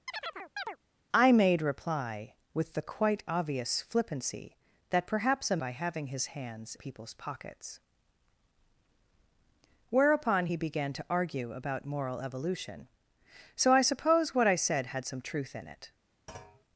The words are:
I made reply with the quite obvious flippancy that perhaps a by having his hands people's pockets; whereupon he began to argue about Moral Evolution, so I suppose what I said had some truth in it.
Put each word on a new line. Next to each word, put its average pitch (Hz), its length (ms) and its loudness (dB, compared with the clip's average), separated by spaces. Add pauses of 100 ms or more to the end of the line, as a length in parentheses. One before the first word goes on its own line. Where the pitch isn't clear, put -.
(1120)
I 247 200 8
made 185 280 6
reply 131 720 -4 (180)
with 160 200 -2
the - 80 -2
quite 214 460 0
obvious 151 560 -2
flippancy 139 720 -4 (360)
that 180 160 2
perhaps 226 440 0
a 180 60 4
by 131 140 -2
having 151 360 -4
his 131 200 -4
hands 113 480 -10
people's - 400 -12
pockets; - 680 -12 (2000)
whereupon 254 580 4
he 170 120 0
began 147 380 -2
to - 160 -8
argue 151 420 -2
about 131 320 -4
Moral 135 360 -4
Evolution, 131 680 -6 (680)
so - 160 4
I 262 120 8
suppose 320 500 2
what 240 140 4
I 190 80 6
said 143 320 0
had 131 180 -4
some 131 160 -8
truth 139 340 -6
in 110 120 -10
it. - 240 -18 (840)